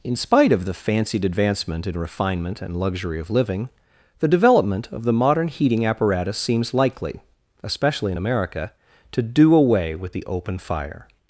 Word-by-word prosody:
In 125 0 -3
spite 250 - +4
of 90 - +2
the 95 - -4
fancied 110 +2 -2
advancement 100 -3 -1
in 90 -3 -5
refinement 90 +2 -4
and 85 - -8
luxury 90 -3 -4
of 80 - -10
living, 115 -1 -1 0.5
the 160 - +2
development 175 - +4
of 110 - -9
the 120 0 +1
modern 145 +8 +3
heating 130 -7 0
apparatus 105 -2 -1
seems 115 0 -1
likely, 130 -1 -1 0.4
especially 140 -8 -1
in 90 - -5
America, 115 +8 -3 0.4
to 125 - -1
do 150 +8 +6
away 105 - +3
with 90 0 -11
the - - -8
open 90 0 -6
fire. 80 -5 -8
105 Hz, 165 wpm, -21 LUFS, 90-125 Hz, 0.5 s, do